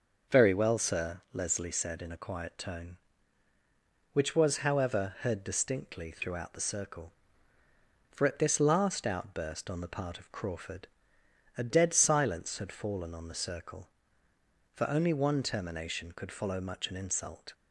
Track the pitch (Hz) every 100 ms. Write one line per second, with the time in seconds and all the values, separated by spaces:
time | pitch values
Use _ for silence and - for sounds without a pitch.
0 | _ _ _ 135 107 95 110 117 - 90
1 | 82 90 _ - 87 - 87 - 87 82
2 | 85 85 - 90 85 - - 85 87 87
3 | _ _ _ _ _ _ _ _ _ _
4 | _ 147 139 160 156 - 143 143 131 107
5 | 95 - 123 107 98 - - 131 - -
6 | 82 - 92 87 82 - - 104 95 -
7 | 82 _ _ _ _ _ _ _ _ _
8 | _ - 143 - 151 - 147 170 202 -
9 | 113 90 101 92 78 80 - 90 85 -
10 | 87 82 - - 101 85 - 87 - _
11 | _ _ _ _ _ - 120 156 170 -
12 | - 151 131 85 - - 98 - 104 98
13 | 85 82 85 82 - 85 - 87 92 _
14 | _ _ _ _ _ _ _ - 120 147
15 | 170 147 143 147 127 107 87 82 82 -
16 | 87 - 92 - 101 92 92 92 - 92
17 | 95 - 78 78 - - _